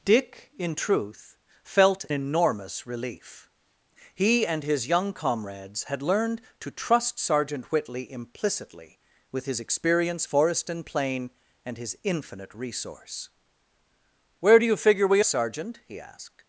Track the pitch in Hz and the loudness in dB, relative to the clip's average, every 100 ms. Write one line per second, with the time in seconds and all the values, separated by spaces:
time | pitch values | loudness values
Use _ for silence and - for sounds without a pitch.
0 | - 233 - - - - 175 156 - 185 | 6 4 4 -20 -20 -6 -6 -4 0 0
1 | 104 - - _ _ _ - - 190 190 | 0 -12 -20 _ _ _ -2 4 6 4
2 | - 143 139 156 165 107 95 - 120 120 | -4 -4 -2 2 2 0 -8 -12 -8 -6
3 | 123 98 - - _ _ _ _ _ _ | -6 -10 -18 -20 _ _ _ _ _ _
4 | - - 202 240 180 160 147 143 120 170 | -20 0 2 4 2 -2 0 -2 2 0
5 | 202 - 147 117 101 98 98 104 - 143 | 0 -2 -2 -2 -4 -10 -10 -10 -6 -4
6 | 143 202 226 226 - _ 143 - - 233 | 0 0 0 -6 -10 _ -14 -10 2 2
7 | - - - 147 143 147 - 156 - 123 | 2 -6 0 0 0 -6 -2 -2 -2 -10
8 | 127 127 117 - 208 - - 85 80 _ | -8 -12 -12 -4 -4 -4 -10 -18 -20 _
9 | _ _ _ 131 135 117 117 - 165 170 | _ _ _ -8 -6 -8 -6 -2 2 2
10 | 170 175 - 143 160 165 - 170 156 156 | 2 -4 0 2 4 0 -6 -8 -4 -2
11 | 135 131 123 _ _ _ 127 110 120 - | -2 -4 -6 _ _ _ -12 -10 -10 -6
12 | 202 170 - 98 98 107 123 - 95 73 | -4 -4 -6 -14 -14 -10 -8 -8 -10 -14
13 | - - - _ _ _ _ _ _ _ | -16 -16 -16 _ _ _ _ _ _ _
14 | _ _ _ _ 190 226 233 208 214 196 | _ _ _ _ 8 8 8 4 4 4
15 | 196 196 208 127 117 120 196 - _ 98 | 4 4 4 0 -2 -4 -10 -12 _ -14
16 | - - - _ | -14 -18 -20 _